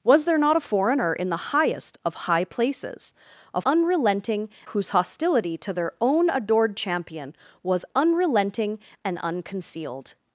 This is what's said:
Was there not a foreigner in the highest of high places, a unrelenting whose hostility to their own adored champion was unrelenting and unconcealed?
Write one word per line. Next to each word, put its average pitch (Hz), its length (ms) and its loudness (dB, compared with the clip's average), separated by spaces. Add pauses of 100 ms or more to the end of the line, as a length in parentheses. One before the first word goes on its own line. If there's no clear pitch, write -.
Was 302 220 6
there 330 120 4
not 302 200 4
a 320 40 2
foreigner 202 520 0
in 180 160 -4
the 170 80 -2
highest - 640 -2
of 170 120 -2
high 175 280 0
places, - 680 -4 (400)
a 185 120 0
unrelenting 233 840 0 (200)
whose 202 200 -2
hostility 190 720 0
to 196 140 -8
their 170 280 -4
own 311 280 2
adored 220 460 0
champion 160 580 -6 (300)
was 180 220 0 (100)
unrelenting 233 840 0 (260)
and 180 140 -2
unconcealed? 165 960 -8 (200)